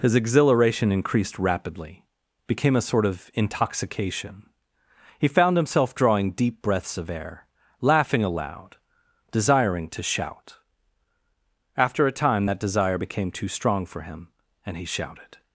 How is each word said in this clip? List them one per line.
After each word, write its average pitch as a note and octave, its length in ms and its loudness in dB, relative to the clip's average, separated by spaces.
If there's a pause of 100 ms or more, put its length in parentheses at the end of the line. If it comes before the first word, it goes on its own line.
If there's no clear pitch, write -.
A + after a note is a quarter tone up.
His A#2 140 2
exhilaration A#2 760 4
increased G2 460 0
rapidly, F2 680 -4 (420)
became C3 280 2
a A#2+ 60 2
sort G#2+ 240 2
of F#2 300 -4
intoxication. - 1120 -4 (720)
He D3+ 80 2
found F3+ 300 4
himself D3 360 2
drawing G#2 380 4
deep A#2+ 320 -2
breaths G2 340 -2
of E2+ 100 -8
air, D#2+ 380 -10 (360)
laughing C#3+ 420 2
aloud, E2+ 540 -6 (520)
desiring G#2 600 2
to - 120 -10
shout. - 540 -8 (1200)
After C3+ 320 2
a C3+ 60 -2
time A2+ 320 0
that G2 160 0
desire F#2+ 400 0
became F#2 340 -4
too - 160 -8
strong G2 380 -2
for - 160 -12
him, E2 260 -14 (380)
and F2+ 100 -8
he F2+ 80 -10
shouted. - 540 -10 (160)